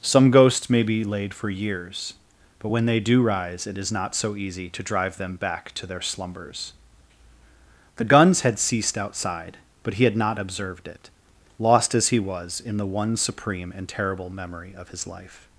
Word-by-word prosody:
Some 135 -1 +7
ghosts 130 -1 +7
may 120 -2 +4
be 110 0 0
laid 100 -1 -4
for 105 +2 -7
years, 95 -1 -6 0.4
but 110 - -8
when 115 +1 0
they 115 -1 +2
do 120 +4 +4
rise 90 -5 -2
it 100 -2 -9
is 100 +1 -4
not 110 - -4
so 110 -2 -1
easy 95 -3 -8
to - - -9
drive 95 +2 -3
them 95 -2 -8
back - - -6
to - - -7
their 90 -1 -9
slumbers. 90 -2 -7 1.3
The - - -2
guns 165 +5 +8
had 125 -9 +1
ceased 115 -3 +1
outside, - - -6 0.3
but - - -4
he 130 - +3
had 115 -4 +3
not 110 -1 0
observed 95 -2 -8
it, - - -18 0.5
lost 120 +2 +4
as 115 -2 +5
he 120 - +2
was 90 -3 -7
in 105 -3 -5
the 105 - -3
one 105 +3 -3
supreme 90 -4 -3
and 95 -1 -10
terrible 95 -1 -5
memory 90 0 -12
of 90 - -16
his 90 0 -8
life. - - -17
100 Hz, 190 wpm, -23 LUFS, 95-115 Hz, 1.3 s, guns